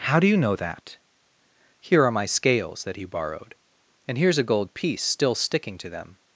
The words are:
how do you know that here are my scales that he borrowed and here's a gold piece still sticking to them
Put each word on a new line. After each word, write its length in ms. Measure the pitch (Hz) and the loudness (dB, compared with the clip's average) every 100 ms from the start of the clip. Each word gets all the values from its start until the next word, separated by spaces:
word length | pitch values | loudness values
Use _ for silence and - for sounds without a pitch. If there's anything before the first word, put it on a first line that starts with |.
how 140 | - 156 | 2 4
do 60 | 196 | 4
you 80 | |
know 200 | 208 117 | 4 2
that 420 | 98 85 85 - - _ _ _ _ _ _ _ _ | 0 -4 -8 -16 -20 _ _ _ _ _ _ _ _
here 240 | - 170 | 2 4
are 80 | 127 | 4
my 140 | 110 | 2
scales 580 | 101 - 135 120 85 - | -2 0 2 2 -2 -8
that 100 | - | -10
he 100 | 95 | -10
borrowed 500 | 90 87 78 78 - - _ _ _ _ - | -8 -6 -6 -8 -14 -20 _ _ _ _ -8
and 100 | 127 | 0
here's 220 | 185 151 | 2 2
a 40 | |
gold 300 | 117 107 95 | 2 0 0
piece 300 | - 175 113 | -4 -4 -2
still 320 | - - 135 | -4 0 0
sticking 420 | 113 - 160 - 92 | 0 -2 -4 -4 -12
to 120 | 90 | -12
them 280 | 85 82 95 _ | -12 -14 -20 _